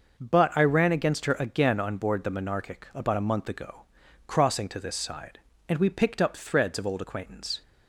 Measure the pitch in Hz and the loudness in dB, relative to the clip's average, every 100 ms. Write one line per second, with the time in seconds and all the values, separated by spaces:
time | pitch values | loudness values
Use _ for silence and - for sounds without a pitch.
0 | _ _ 123 170 160 151 151 151 175 165 | _ _ 2 4 4 4 4 6 4 2
1 | 156 147 - 135 123 - 139 104 101 101 | 0 0 -2 -2 -2 2 2 2 -2 -2
2 | 107 104 98 98 95 98 - 95 - - | 0 0 -2 -4 -4 -4 -6 -16 -14 -6
3 | 117 104 104 110 - - - - _ _ | -2 0 0 -2 -2 -10 -12 -16 _ _
4 | - - - - 135 - 98 98 92 - | -20 -20 -4 2 2 2 -6 -8 -8 -8
5 | - - - - _ _ - 160 190 190 | -8 -10 -14 -20 _ _ -4 0 0 2
6 | 226 - 170 - - 151 101 - 98 95 | -2 2 -2 -2 -2 0 0 -2 -4 -6
7 | 95 - 92 - - - _ _ | -6 -10 -12 -14 -10 -10 _ _